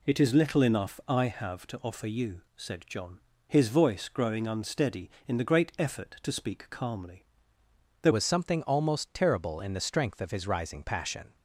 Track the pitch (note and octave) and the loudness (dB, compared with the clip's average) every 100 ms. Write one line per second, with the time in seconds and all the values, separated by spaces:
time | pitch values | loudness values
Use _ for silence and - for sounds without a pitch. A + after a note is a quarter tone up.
0 | - C#3 C3+ C#3 D3+ D3 B2+ A2 G2 - | 0 4 6 6 4 4 6 4 0 -8
1 | - B2+ B2+ - G2+ F2+ - C3+ A#2+ - | -2 0 0 -2 -8 -8 -12 -8 -8 -6
2 | A2 A2+ A#2 F2 _ - - F2+ - G#2 | -6 -4 -4 -6 _ -16 -10 -10 -8 -10
3 | F2+ F2+ _ _ _ D3 A2+ C3+ D#3 F#2+ | -10 -16 _ _ _ 4 4 4 4 2
4 | - - A#2 A2 A2+ A2 G#2 - C#3 F#2+ | -8 -2 -2 0 -2 -4 -6 -2 -2 -2
5 | - - - A#2+ A#2+ E3 E3 - C#3+ - | -14 -16 -4 -2 2 2 2 -2 -4 -4
6 | F2+ - - - - F2+ - - B2 A2 | -14 -8 -8 -6 -6 -8 -14 -6 -6 -4
7 | F2 F2+ _ _ _ _ _ _ _ _ | -10 -16 _ _ _ _ _ _ _ _
8 | E3 A2+ - F3 F3 E3 - C#3+ D#3 D3+ | 4 4 2 0 0 -2 2 2 2 0
9 | - - F#3 G#2 E2 D#2+ G2 F#2+ - D#3+ | -4 0 2 2 -2 -6 -6 -4 -2 0
10 | A#2 - F#2 G2+ F#2 F2+ E2+ D2 - G2 | -2 -4 -6 -6 -2 -2 -2 -10 -6 -6
11 | - - - _ | -4 -10 -14 _